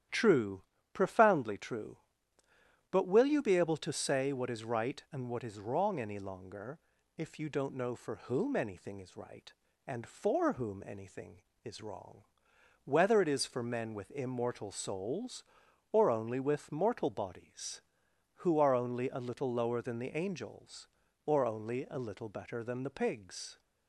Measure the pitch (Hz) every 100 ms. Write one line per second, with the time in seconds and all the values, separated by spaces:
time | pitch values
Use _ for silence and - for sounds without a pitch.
0 | _ - 226 143 104 98 _ _ _ -
1 | 185 - 214 170 110 101 - 117 - -
2 | _ _ _ _ _ _ _ _ _ 190
3 | 185 208 269 294 233 180 160 156 - -
4 | - 135 135 135 123 117 110 117 117 -
5 | _ 139 123 120 117 104 101 143 208 170
6 | 107 101 98 92 92 101 110 165 _ _
7 | _ - 160 - 151 143 135 135 123 113
8 | - 107 - 127 262 240 117 90 - 101
9 | 92 - 98 113 - _ _ _ - 123
10 | - - 202 220 - 131 113 95 - 104
11 | 95 - 92 92 _ _ 117 - 107 92
12 | - 107 _ _ _ _ _ _ - 147
13 | 196 220 160 139 - 131 120 117 113 104
14 | 98 - 127 127 120 - 104 - - 98
15 | 101 170 247 - _ _ _ _ _ 214
16 | 196 113 113 131 135 147 - 151 208 247
17 | 151 110 98 87 - - - - _ _
18 | _ _ _ _ 185 151 143 127 123 120
19 | 127 135 123 120 135 120 117 120 120 117
20 | 123 151 190 156 104 107 - - - _
21 | _ _ - 151 120 110 107 123 - 143
22 | 113 98 113 101 98 120 113 123 131 -
23 | 240 127 95 - - - _ _